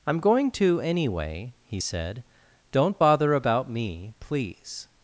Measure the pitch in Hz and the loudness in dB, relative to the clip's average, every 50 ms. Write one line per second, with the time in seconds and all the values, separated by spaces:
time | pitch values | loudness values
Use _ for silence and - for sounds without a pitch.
0 | _ 151 147 165 165 202 226 262 285 262 - - 202 180 175 156 113 160 175 175 | _ -2 -4 2 2 4 4 4 2 0 0 2 2 2 2 2 0 0 0 0
1 | 160 120 92 82 76 78 78 85 110 123 - _ _ _ 110 92 - - - 87 | 0 0 0 -2 -4 -4 -6 -8 -10 -12 -16 _ _ _ -6 -6 -6 -4 -4 -4
2 | 82 87 107 120 - _ _ _ _ _ _ _ _ _ - 135 143 190 202 - | -4 -6 -8 -10 -14 _ _ _ _ _ _ _ _ _ 0 2 2 2 2 4
3 | 165 151 151 143 151 147 147 139 131 127 113 123 135 135 113 117 117 101 82 85 | 4 4 6 4 4 2 2 2 2 2 0 0 0 -4 -6 -6 -4 -6 -6 -10
4 | 92 110 110 _ - - 151 143 120 92 - _ _ - - - - _ _ _ | -12 -16 -16 _ -10 -6 -4 -4 -4 -6 -8 _ _ -16 -16 -16 -16 _ _ _